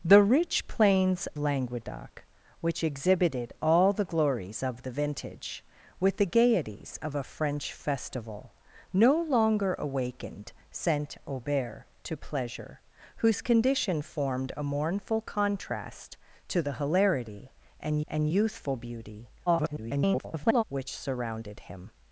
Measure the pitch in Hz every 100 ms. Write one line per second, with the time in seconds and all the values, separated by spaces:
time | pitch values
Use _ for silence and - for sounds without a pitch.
0 | 165 202 202 277 349 - - - 208 190
1 | 185 180 - 147 147 139 127 123 113 113
2 | 113 - - _ _ _ 165 - 160 139
3 | 180 185 175 127 120 - 156 165 190 202
4 | 196 165 147 123 92 107 131 123 127 127
5 | 147 143 107 - - - - - - -
6 | 190 - 190 233 240 214 117 104 - -
7 | 151 143 131 - 151 147 - - - 139
8 | - 127 110 104 - _ - - - 185
9 | 233 320 330 247 220 214 196 - 143 135
10 | 127 - - - - - - - - 147
11 | 147 - - 131 123 143 120 120 - _
12 | - 160 - 143 123 - - 131 _ _
13 | - - 226 214 - 226 208 185 - 160
14 | 151 - 135 127 131 - 143 143 156 196
15 | - 220 - 208 202 202 - 107 98 -
16 | - - - - - 180 143 123 143 180
17 | 202 139 117 104 131 _ - - 151 151
18 | 147 151 151 180 220 - - 127 120 117
19 | 113 107 120 - - 165 147 113 113 143
20 | 196 190 - 156 - 247 - 135 127 -
21 | - 127 117 113 110 101 - 92 92 _
22 | _